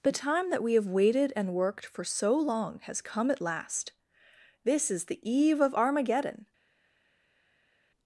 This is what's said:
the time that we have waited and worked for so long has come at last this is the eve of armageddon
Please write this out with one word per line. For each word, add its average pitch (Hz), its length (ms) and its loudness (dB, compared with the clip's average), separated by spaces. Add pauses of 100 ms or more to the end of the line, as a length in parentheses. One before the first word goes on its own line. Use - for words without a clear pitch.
the 277 80 4
time 320 380 -2
that 339 140 -2
we 233 100 0
have 214 140 2
waited 226 480 4
and 190 180 -2
worked 185 320 -2
for - 180 -10
so 214 320 0
long 226 500 -2
has - 180 -8
come 233 260 -2
at 277 100 -2
last - 520 -6 (720)
this 285 260 2
is 180 160 -2
the - 240 -8
eve 294 320 4
of 269 140 2
armageddon 247 760 0 (1600)